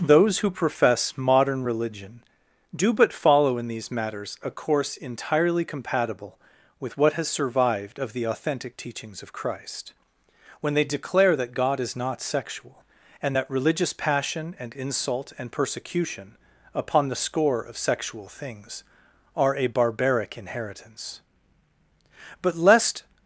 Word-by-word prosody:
Those 175 +6 +7
who 205 - +1
profess 155 - +2
modern 130 0 +3
religion 115 -2 -5 0.5
do 195 +8 +2
but - - +6
follow 145 -4 +5
in 120 0 -5
these 115 0 -7
matters 110 -4 -5
a - - -5
course 145 -2 -1
entirely 160 +7 0
compatible 120 - -5 0.4
with - - -9
what 150 +1 +4
has 165 -2 -2
survived 125 -7 0
of 130 -5 -5
the 125 - -4
authentic 125 +2 -5
teachings 110 -5 -11
of - - -17
Christ, - - -7 0.7
when 150 -1 -1
they 150 0 +3
declare 175 +6 +3
that 125 -3 -4
God 130 +1 0
is 125 0 -5
not 125 0 -4
sexual, - - -6 0.4
and 140 -2 -1
that 130 - 0
religious 155 +5 +1
passion 155 +3 -2
and 120 -1 -10
insult 130 -1 -3
and 120 -1 -9
persecution 145 - -4 0.4
upon 145 -3 +1
the 125 - -4
score 145 -7 0
of 120 - -12
sexual 115 -4 -3
things 115 -7 -12 0.5
are 135 0 +3
a 135 -2 -1
barbaric 120 +1 0
inheritance. 110 +1 -10 1.2
But 180 -2 +1
lest 200 +7 +6
130 Hz, 135 wpm, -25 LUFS, 120-150 Hz, 1.2 s, Those